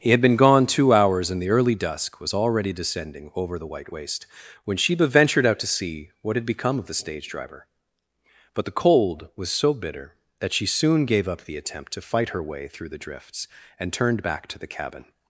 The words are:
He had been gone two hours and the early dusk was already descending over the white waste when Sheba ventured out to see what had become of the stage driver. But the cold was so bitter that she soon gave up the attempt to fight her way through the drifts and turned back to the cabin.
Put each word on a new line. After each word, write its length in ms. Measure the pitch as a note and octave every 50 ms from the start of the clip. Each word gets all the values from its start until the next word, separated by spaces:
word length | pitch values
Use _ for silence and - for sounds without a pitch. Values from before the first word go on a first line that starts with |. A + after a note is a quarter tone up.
He 80 | - B2
had 120 | B2+ A#2+
been 140 | B2+ B2+ A#2+
gone 300 | A2+ C3+ C3+ C3+ C3+ C3
two 280 | B2 - - C#3 C3 A#2
hours 360 | G#2 G2+ G2 F#2 F2+ F2+ E2
and 100 | F#2 F2+
the 120 | F2+ F#2
early 240 | G#2+ B2 B2+ B2 A#2
dusk 440 | F#2 F#2+ E2 D#2 D#2 - - - -
was 140 | F2 - -
already 400 | G2 A2 A#2+ A2+ A2 G2 G2 F2+
descending 560 | F2 E2+ - - - D#2 D#2 D2 D2 D2 D2 _
over 240 | F#2+ F#2 F2 F2 E2
the 80 | D#2+
white 280 | D2+ D2+ C#2+ C#2+ -
waste 360 | E2+ D#2 D2 C#2 - - - _ - - - - - _ _
when 140 | - G2
Sheba 300 | F2+ - - F3 E3 E3+
ventured 400 | C#3+ B2 D3 D3+ C#3 - E3 B2+
out 100 | A#2 G#2+
to 100 | - A2+
see 440 | - - - G2 F2 D#2+ D#2 D2+ - _ _
what 140 | - G#2+ A2+
had 100 | A#2+ A#2
become 320 | A#2+ A2+ - - B2 C3+
of 120 | C3 F#2
the 60 | - D#2+
stage 360 | - - E2 D#2 D2+ - -
driver. 360 | - C#2+ C2 C2+ C#2+ C2+ - _ _ _ _ _ _ _ _ _ _ _ _ _ _ _ _ _ _
But 120 | - G2+
the 100 | - -
cold 540 | - - F3 E3+ C3 G#2+ F#2 D#2+ D2 F2+ - _
was 120 | - F#2 -
so 240 | - - - D3 D3
bitter 420 | A#2+ F#2 D#2+ C#2+ C#2+ C2+ - _ _ _ _ _ _
that 100 | G2 F#2+
she 140 | - - G#2
soon 400 | F#2+ - - D#3 D#3 D#3+ D#3 D3
gave 240 | B2 A#2 G#2 F2+ F#2+
up 160 | F2 - -
the 100 | - D2+
attempt 380 | D2 - - - D#2 C#2+ - -
to 80 | F#2+
fight 280 | - - - A#2 A#2 -
her 140 | - F#2 D#2+
way 240 | D2+ D2+ C#2+ C#2+
through 220 | C#2+ - - E2+ D#2
the 80 | D#2
drifts 500 | D2 - D2+ C#2+ C2 - - - - - _ - - - - _ _
and 140 | F#2 F2+ -
turned 280 | - B2 A#2+ A#2+ G2+
back 260 | - - D#2 D2 -
to 120 | - - -
the 80 | -
cabin. 380 | - - - D2+ C2+ - B1+ B1+ _ _ _ _